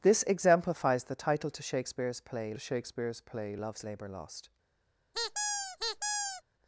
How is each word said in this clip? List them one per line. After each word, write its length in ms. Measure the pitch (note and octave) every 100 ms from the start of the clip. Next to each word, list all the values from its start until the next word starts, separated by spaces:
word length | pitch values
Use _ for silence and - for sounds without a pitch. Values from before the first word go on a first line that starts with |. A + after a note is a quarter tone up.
This 200 | F#3 A3
exemplifies 760 | - F#3+ F#3 E3+ F3+ E3 C#3+ B2+
the 120 | -
title 360 | C3 - D3 D3+
to 100 | -
Shakespeare's 600 | - C3+ B2 - B2 A#2+
play 340 | - A#2+ A2 A2
Shakespeare's 640 | - B2 - - A#2+ A#2
play,'' 360 | - A#2 G#2 G#2
Love's 180 | A2 G#2
Labour 260 | A2 G#2 G#2
Lost." 440 | F#2+ D2+ - - _ _ _ _ _ _ A4+ A4+ G5+ G#5 G5+ F#5+ E5+ A#4 - G#5 G#5 G5+ F#5 _ _